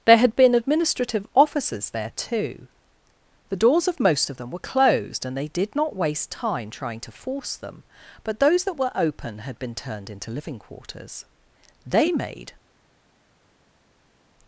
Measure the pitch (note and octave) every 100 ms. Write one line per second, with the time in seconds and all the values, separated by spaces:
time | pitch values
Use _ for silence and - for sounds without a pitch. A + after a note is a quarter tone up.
0 | - A3+ A#3+ - B3+ A#3+ B3 D#4 E4 -
1 | B3 G#3 G3+ - D4+ D4 - G#2 - A2+
2 | G#2+ - - A3+ C#3+ - A#2+ _ _ _
3 | _ _ _ _ _ F3+ A3+ D#4+ F4+ -
4 | G#3 D3 - B2+ A#2+ E3+ - B3+ C4+ C3
5 | G2+ G2+ B2+ C3 D3+ F3 G#3 C#4 D#4 G3
6 | D#3+ D3+ - - A#3 D3+ G#2+ - B2+ A2+
7 | - - - C4+ - - - - _ -
8 | - - - A3 C#4+ F4 F#4+ E4 B3+ G#3+
9 | E3 - B2+ G#2+ B2 A#2+ B2 A2+ C3 G#2+
10 | G2+ G#2 - B2 - A2+ - - - -
11 | D3+ - - _ _ _ _ _ - F#3+
12 | E4 D4+ A2+ - - - _ _ _ _
13 | _ _ _ _ _ _ _ _ _ _
14 | _ _ _ _